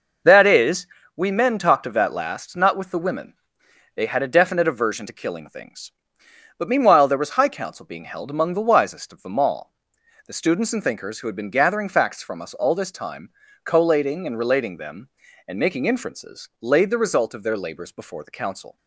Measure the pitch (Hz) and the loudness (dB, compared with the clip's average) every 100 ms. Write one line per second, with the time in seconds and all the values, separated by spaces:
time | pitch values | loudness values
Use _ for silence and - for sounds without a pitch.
0 | _ _ 160 202 202 156 117 185 - _ | _ _ 8 8 8 6 4 0 -8 _
1 | _ - 196 196 247 214 170 135 127 110 | _ -6 -2 0 0 2 2 2 2 0
2 | 98 85 82 95 - 175 185 190 185 175 | 0 -2 -6 -8 -12 0 0 0 -6 -6
3 | 180 101 - _ _ _ _ _ _ - | -4 -6 -12 _ _ _ _ _ _ -6
4 | 110 123 135 160 175 175 165 113 113 104 | -4 -4 2 2 2 2 0 0 -4 -4
5 | 104 - 110 85 76 71 - - - _ | -12 -10 -10 -10 -12 -18 -18 -20 -20 _
6 | _ _ _ _ _ _ 165 269 233 160 | _ _ _ _ _ _ -2 4 8 8
7 | 139 135 147 - 269 - 92 - 85 85 | 6 2 0 0 0 -2 -10 -10 -14 -14
8 | 80 85 117 147 170 180 220 202 101 - | -12 -12 -8 -2 -2 0 4 4 4 -6
9 | - 87 95 110 135 65 - _ _ _ | -18 -16 -8 0 0 -2 -12 _ _ _
10 | _ _ - - 160 170 226 226 135 107 | _ _ -16 -4 0 0 -2 -2 -4 -4
11 | 98 110 120 101 104 123 160 208 196 170 | -10 -8 -8 -8 -4 0 0 0 -2 0
12 | 107 - - 87 85 - 127 170 185 - | 0 -4 -12 -12 -12 -4 -2 -2 -4 -8
13 | 92 71 85 _ _ _ - 165 165 151 | -12 -12 -18 _ _ _ 0 2 4 2
14 | 139 156 170 113 117 135 113 82 76 82 | 0 -6 -8 -4 0 0 -2 -10 -14 -14
15 | 135 _ _ _ - 95 175 147 160 254 | -20 _ _ _ -12 -4 -4 -2 -4 -4
16 | - - - - - _ 117 147 196 233 | -6 -12 -18 -20 -20 _ 0 2 2 0
17 | 214 139 113 113 104 110 87 76 85 - | 0 0 -2 -4 -4 -4 -6 -10 -14 -16
18 | - 82 76 - 107 95 - _ | -14 -14 -14 -8 -8 -8 -18 _